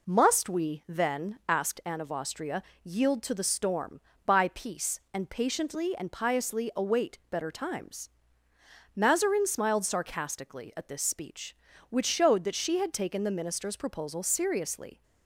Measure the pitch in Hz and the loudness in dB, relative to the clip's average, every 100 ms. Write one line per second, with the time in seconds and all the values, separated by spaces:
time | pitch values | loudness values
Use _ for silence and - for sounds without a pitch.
0 | - 185 359 466 - 180 156 151 - 165 | 2 6 6 6 0 0 0 -4 -6 2
1 | 160 143 180 220 - 160 147 - 175 160 | 2 2 -4 -6 0 0 0 -4 -6 -6
2 | 147 143 139 - 156 170 - _ 175 185 | -4 -6 -6 -6 -4 -6 -6 _ -8 2
3 | 269 262 - 196 190 - 196 175 - - | 4 2 -2 -2 0 0 0 0 -4 -12
4 | _ _ - 196 185 - 240 160 - - | _ _ 4 6 6 -2 -12 -6 -4 -6
5 | _ 196 180 - 247 - 311 311 349 370 | _ -6 -4 -2 0 0 -2 -2 -4 -2
6 | 185 - 233 254 233 220 233 - 196 226 | -6 -2 0 0 0 -2 -2 -2 2 2
7 | - - _ 170 160 - 320 226 - - | 0 -8 _ -4 -4 -6 -6 -6 -8 -14
8 | - _ _ _ _ _ - - - - | -16 _ _ _ _ _ -20 -20 -14 2
9 | 226 330 403 415 403 - 220 214 190 180 | 4 6 4 4 2 2 2 2 0 -2
10 | 175 - 147 - 139 131 117 - - 139 | -2 -6 -6 -8 -10 -12 -10 -12 -10 -4
11 | - - 139 - - _ _ - - 247 | -4 -4 -10 -12 -14 _ _ -20 -2 -2
12 | - - 339 208 185 - - 359 381 - | 0 4 6 6 2 -2 0 0 0 0
13 | 185 196 208 190 170 - 202 208 262 - | -2 0 0 -2 -2 -4 -6 -6 -6 -6
14 | 151 160 190 - 370 262 156 - - - | -6 -4 -2 0 0 -2 -4 -8 -12 -18
15 | _ _ | _ _